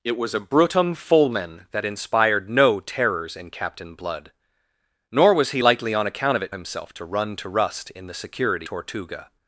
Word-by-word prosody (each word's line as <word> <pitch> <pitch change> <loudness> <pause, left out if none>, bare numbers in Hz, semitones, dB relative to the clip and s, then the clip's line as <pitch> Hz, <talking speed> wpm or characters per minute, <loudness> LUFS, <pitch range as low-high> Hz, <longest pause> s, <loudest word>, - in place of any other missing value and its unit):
It 120 - -2
was 115 -2 -4
a - - 0
brutum 170 - +2
fulmen 115 - +1
that 105 0 -3
inspired 105 0 +1
no 130 -4 +5
terrors 85 -3 -2
in 85 -2 -15
Captain 85 0 -9
Blood. 80 - -9 0.8
Nor 170 - +7
was 140 - +1
he 135 - -1
likely, 120 -2 +3
on 105 0 0
account 135 +7 0
of - - -2
it, - - -7
himself 95 -3 -10
to 85 - -11
run 105 +4 -4
to - - -9
rust - - -2
in 95 0 -17
the 90 - -13
security - - -4
Tortuga. - - -10
110 Hz, 185 wpm, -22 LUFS, 95-135 Hz, 0.8 s, Nor